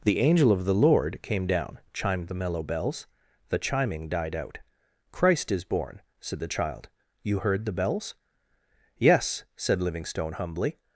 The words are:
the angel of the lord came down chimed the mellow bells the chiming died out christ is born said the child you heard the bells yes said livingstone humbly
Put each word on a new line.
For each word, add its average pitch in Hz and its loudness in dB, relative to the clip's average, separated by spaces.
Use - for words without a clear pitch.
the 98 4
angel 143 6
of 92 2
the 95 2
lord 98 4
came 95 -4
down 87 -2
chimed 92 -2
the 92 -6
mellow 90 -2
bells 82 -4
the - 0
chiming 92 -2
died 82 -2
out 69 -6
christ - 2
is 90 0
born 78 -4
said - -8
the 82 -6
child 76 -4
you 101 -2
heard 101 0
the 95 -4
bells 120 -2
yes - 4
said 98 0
livingstone 82 -4
humbly 90 -4